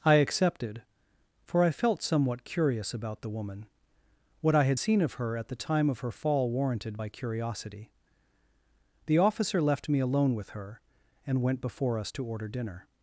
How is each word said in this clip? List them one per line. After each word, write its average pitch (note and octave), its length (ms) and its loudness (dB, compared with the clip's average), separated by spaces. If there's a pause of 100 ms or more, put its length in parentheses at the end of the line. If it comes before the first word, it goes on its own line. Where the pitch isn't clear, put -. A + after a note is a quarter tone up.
I D3+ 120 8
accepted, C3+ 640 0 (600)
for - 180 2
I F3 80 4
felt A3 320 0
somewhat C3 420 0
curious C3 480 -2
about A2 300 -8
the A2 80 -8
woman. G#2 380 -8 (720)
What D#3 160 2
I D3 80 6
had C3 180 2
seen G#3+ 240 2
of D3+ 140 0
her A#2 240 -4
at A2+ 100 -8
the C3 60 -6
time D3+ 340 0
of B2+ 120 -2
her B2 100 -4
fall C#3 400 0
warranted A#2+ 480 -2
by G#2+ 140 -6
curiosity. A2 800 -6 (1120)
The D#3 140 4
officer G3 420 2
left D3 280 0
me C#3+ 100 4
alone C3+ 340 2
with G#2+ 160 -6
her, G#2 320 -12 (460)
and C3 160 0
went B2+ 180 0
before A#2+ 380 -2
us G2+ 120 -6
to C3 140 -6
order A2 220 -6
dinner. G#2 400 -8 (140)